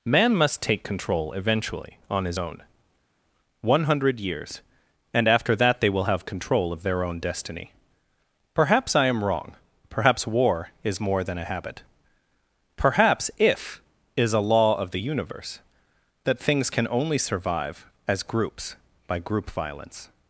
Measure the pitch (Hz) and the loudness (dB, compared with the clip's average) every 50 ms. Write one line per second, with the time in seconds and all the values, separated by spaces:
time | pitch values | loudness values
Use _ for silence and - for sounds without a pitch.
0 | _ 117 131 165 220 247 233 180 151 147 - - - - 110 95 - - 101 92 | _ 2 2 4 4 4 4 4 2 2 0 -4 -2 -2 -2 -2 -2 -6 -6 -6
1 | - - 95 82 78 78 - 98 92 110 110 110 107 - - 80 67 - - _ | -2 -2 -2 -2 -2 -4 -6 -2 0 0 0 0 -2 -4 -8 -10 -10 -14 -18 _
2 | _ _ 101 98 92 90 87 92 87 82 76 - - _ _ _ _ _ _ _ | _ _ -2 -2 -2 -2 -4 -4 -6 -6 -8 -14 -20 _ _ _ _ _ _ _
3 | _ _ _ _ _ _ _ _ _ _ _ _ - 107 131 156 160 143 151 143 | _ _ _ _ _ _ _ _ _ _ _ _ 2 2 4 4 4 2 0 2
4 | 135 135 127 113 101 92 82 73 82 - - - _ _ _ _ _ _ _ _ | 2 0 0 0 -4 -6 -6 -6 -8 -12 -14 -18 _ _ _ _ _ _ _ _
5 | _ _ - 120 113 110 113 120 - - 113 98 123 123 123 - - 104 98 95 | _ _ 0 2 4 4 4 4 4 0 2 2 2 2 2 2 0 2 2 2
6 | 95 113 98 92 - - 101 90 - - 135 113 90 85 85 82 87 98 92 92 | 0 0 -2 -2 -4 -8 -10 -10 -4 0 0 0 0 -2 -4 -4 -4 -2 -2 -2
7 | 90 87 85 85 85 87 87 - - - 85 85 - - _ _ _ _ _ _ | -2 -4 -4 -6 -6 -6 -6 -6 -10 -10 -12 -12 -14 -16 _ _ _ _ _ _
8 | _ _ _ _ _ _ _ _ _ _ _ - 156 139 208 262 - - - 151 | _ _ _ _ _ _ _ _ _ _ _ 2 4 4 4 2 2 2 2 2
9 | 131 131 123 110 101 101 90 73 - - - _ _ _ _ _ _ _ - - | 2 4 2 0 0 0 -2 -2 -4 -10 -18 _ _ _ _ _ _ _ -6 2
10 | 110 131 120 - - 117 110 120 131 117 90 82 85 - _ _ - 110 95 - | 2 2 2 2 -4 -2 0 2 2 2 0 0 -4 -10 _ _ -4 -4 -4 -2
11 | 107 98 98 95 90 92 90 87 85 - 92 90 80 - - - - _ _ _ | -2 0 0 0 0 -2 -4 -6 -4 -6 -6 -6 -8 -10 -14 -14 -20 _ _ _
12 | _ _ _ _ _ _ _ _ _ _ _ _ _ _ _ - - 139 - - | _ _ _ _ _ _ _ _ _ _ _ _ _ _ _ 2 2 4 6 6
13 | 220 208 123 - - - - - 208 202 - - - - - - _ _ _ _ | 4 4 4 2 -2 -10 0 2 2 2 2 0 -6 -14 -16 -18 _ _ _ _
14 | _ _ _ - 120 110 110 110 104 104 113 113 110 110 107 - 98 90 - 92 | _ _ _ 0 0 2 2 2 2 4 4 6 6 6 4 2 -2 -6 -6 -6
15 | 98 135 156 123 85 - - - - - - - _ _ _ _ _ _ _ _ | -6 -4 -4 -4 -6 -6 -10 -14 -12 -14 -16 -16 _ _ _ _ _ _ _ _
16 | _ _ _ _ _ 139 131 - - - 147 139 127 - - 120 117 - 123 120 | _ _ _ _ _ -2 -2 0 0 0 2 2 0 0 0 -2 -2 0 0 -2
17 | 147 160 151 131 - - 107 92 87 92 87 80 73 71 - - - - _ _ | 0 0 -2 -2 -2 -2 -4 -4 -2 -2 -2 -2 -4 -6 -8 -12 -20 -20 _ _
18 | _ - 101 92 - - - 113 104 82 _ - - - - _ _ _ _ _ | _ -2 -2 -2 -2 -4 -2 -2 -2 -2 _ -10 -14 -14 -14 _ _ _ _ _
19 | _ - 90 90 85 - 107 107 92 - - 92 80 76 71 73 - - - - | _ -6 -6 -6 -4 -2 -4 -4 -4 -4 -6 -6 -6 -6 -8 -12 -14 -16 -16 -18
20 | - - _ _ _ | -20 -20 _ _ _